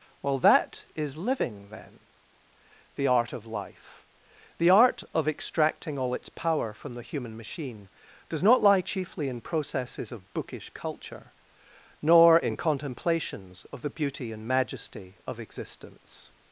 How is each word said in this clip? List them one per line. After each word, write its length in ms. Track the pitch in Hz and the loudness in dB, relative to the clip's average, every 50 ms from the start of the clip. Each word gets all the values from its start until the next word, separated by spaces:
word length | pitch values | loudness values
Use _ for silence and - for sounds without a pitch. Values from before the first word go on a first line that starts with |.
| _ _ _ _ | _ _ _ _
Well, 180 | - 139 139 131 | -2 -2 0 4
that 460 | 131 190 247 277 - - - - - _ _ | 6 6 6 6 2 -2 -14 -18 -18 _ _
is 220 | 160 151 143 135 | -4 -4 -4 -4
'living,' 520 | 151 180 233 262 - 175 123 107 101 101 101 | -4 -2 -2 0 0 -2 -4 -4 -10 -12 -12
then! 300 | 104 - - - 107 - _ _ _ _ _ _ _ _ _ _ _ _ _ _ _ _ _ _ _ | -12 -12 -12 -16 -20 -20 _ _ _ _ _ _ _ _ _ _ _ _ _ _ _ _ _ _ _
The 120 | - 139 | -2 2
art 260 | 131 127 123 117 - - | 4 4 4 2 0 -6
of 120 | 117 104 | -10 -8
life, 600 | 113 110 104 98 90 90 - - - - - _ _ _ _ _ _ _ - - - _ | -6 -6 -6 -6 -8 -14 -20 -20 -20 -20 -20 _ _ _ _ _ _ _ -20 -20 -20 _
the 120 | _ 165 170 | _ 4 6
art 340 | 185 208 240 247 - - - - - | 6 6 6 4 2 -4 -14 -2 -2
of 140 | 170 139 | 0 0
extracting 720 | 147 147 - - - - - 151 156 - _ - 165 143 | 0 -2 -4 -10 -6 0 2 2 2 2 _ -8 -6 -4
all 160 | 139 131 127 123 | -2 -2 -2 -2
its 160 | 127 - - | -4 -6 -12
power 440 | _ - - 170 160 147 123 110 107 | _ -4 -2 0 0 0 -2 -4 -6
from 200 | - - 139 120 | -10 -10 -10 -10
the 80 | 120 | -10
human 340 | 113 - - 139 123 113 110 | -10 -6 -6 -6 -6 -6 -10
machine, 540 | 113 110 - - - 151 127 117 104 101 - _ _ - - - - _ | -10 -12 -10 -8 -8 -6 -8 -8 -10 -14 -18 _ _ -20 -20 -20 -20 _
does 160 | _ 165 147 160 | _ -4 2 4
not 180 | 208 247 247 | 4 4 6
lie 200 | 214 202 202 190 | 6 6 6 6
chiefly 460 | 180 - - 190 185 - - - 147 | 2 -2 -4 -4 -4 -4 -4 -4 -2
in 140 | 135 123 120 | -2 -2 -4
processes 680 | _ - - 160 143 - - 139 123 - - - 123 - | _ -2 -2 -2 -2 -2 -4 -4 -4 -4 -6 -8 -8 -8
of 200 | 123 104 92 _ _ | -8 -12 -12 _ _
bookish 360 | 170 - - - 110 - - | -6 -6 -6 -10 -10 -10 -12
culture, 600 | _ - - 160 156 - - - - 117 - - _ _ _ _ _ _ _ - - - - - - _ | _ -8 -6 -6 -8 -8 -12 -14 -12 -14 -14 -18 _ _ _ _ _ _ _ -20 -20 -20 -20 -20 -14 _
nor 360 | - 151 170 165 165 170 160 | 2 6 8 8 10 10 8
in 200 | 165 147 117 113 | 6 4 2 -2
contemplations 1120 | - - 165 147 131 151 139 123 - - 175 165 165 - - - 107 98 92 92 - - - | 0 0 0 0 0 -2 -6 -8 -2 0 0 0 2 0 -4 -8 -10 -10 -12 -14 -16 -12 -12
of 100 | - 127 | -10 -6
the 80 | 135 143 | -6 -6
beauty 420 | - - 151 139 135 - 127 113 | -2 -2 -4 -2 -2 -4 -6 -6
and 140 | 110 107 110 | -6 -6 -2
majesty 720 | 117 127 131 127 - - 117 - - - 113 95 92 92 _ _ | 0 0 0 0 0 -4 -10 -10 -10 -10 -12 -12 -12 -18 _ _
of 140 | - 120 110 | -8 -8 -8
existence. 920 | 113 _ - 131 110 - - - - 101 95 - _ - - - - - _ _ _ _ | -10 _ -8 -10 -8 -8 -10 -12 -12 -16 -16 -18 _ -16 -14 -14 -14 -16 _ _ _ _